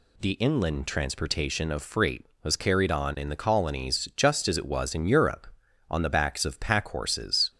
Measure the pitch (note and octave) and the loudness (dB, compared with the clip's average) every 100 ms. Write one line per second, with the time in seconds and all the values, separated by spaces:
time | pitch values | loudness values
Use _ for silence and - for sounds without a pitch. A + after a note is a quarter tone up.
0 | _ _ G2 - B2 D3+ E2+ C#2+ C2+ - | _ _ -4 0 2 2 0 0 -2 -2
1 | C#2 - D#2 - C#2+ - D#2+ D2+ - A#2 | -2 -4 -4 -2 -2 -2 -2 -4 -4 0
2 | G2 B1 - _ D#2+ - G2+ F#2+ F#2 D#2 | 0 0 -14 _ -4 -2 2 4 4 2
3 | C#2+ C#2+ C#2+ D2 A2 A2 E2 C#2 C2 - | -2 -4 -6 -2 2 2 2 -2 -4 -4
4 | - - C#3 D3 - D#2+ - C2+ B1+ D#2 | -6 2 2 2 -2 -2 -2 -2 -2 -2
5 | E2 D3 G#2 - - - _ _ _ D#2+ | 2 4 4 -2 -14 -20 _ _ _ -2
6 | D#2+ D#2+ D2 - D#2 - - G#2 - C2 | 2 2 2 -2 -6 -4 0 0 0 -6
7 | G#1 - G1+ - - | -4 -6 -2 0 0